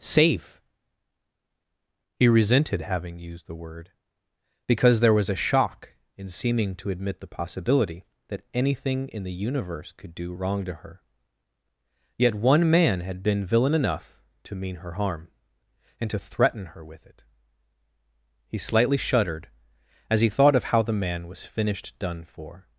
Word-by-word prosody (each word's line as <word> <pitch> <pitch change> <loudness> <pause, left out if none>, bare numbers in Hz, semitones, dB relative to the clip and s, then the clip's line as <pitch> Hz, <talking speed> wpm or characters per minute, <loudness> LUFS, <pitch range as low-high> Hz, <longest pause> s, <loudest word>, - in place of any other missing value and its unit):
Safe! 155 - +3 1.5
He 125 - +5
resented 115 - +4
having 85 0 -5
used 85 0 -13
the - - -12
word, 85 +1 -13 0.7
because 120 0 +5
there 115 -1 +6
was 105 -2 +2
a 100 - 0
shock - - 0 0.2
in 95 - -10
seeming 110 +1 -1
to 95 +2 -7
admit 95 +1 -5
the 95 - -15
possibility 95 +1 -1 0.2
that - - -7
anything 135 +1 -1
in 110 - -8
the 90 -1 -7
universe 90 - -5
could 85 - -18
do 85 +1 -7
wrong 95 +2 -3
to 90 -3 -7
her. - - -18 1.1
Yet 120 -2 +3
one 140 +10 +4
man 160 - +4
had 95 +1 -8
been 100 -1 0
villain 115 - +2
enough 155 -4 -2 0.2
to 100 - -10
mean 95 -1 -6
her 85 0 -11
harm, 85 -4 -4 0.7
and - - -3
to - - -1
threaten 95 -5 0
her 80 -1 -17
with 80 0 -18
it. - - -29 1.2
He - - -6
slightly 120 +5 +2
shuddered 100 - -1 0.6
as 110 0 +3
he 115 - +4
thought 140 +5 +6
of 125 - 0
how 115 -1 +5
the 110 0 -3
man 85 -4 -3
was 90 0 -13
finished 105 -3 -4
done 85 -3 -6
for. 85 +2 -16
100 Hz, 155 wpm, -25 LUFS, 85-120 Hz, 1.5 s, there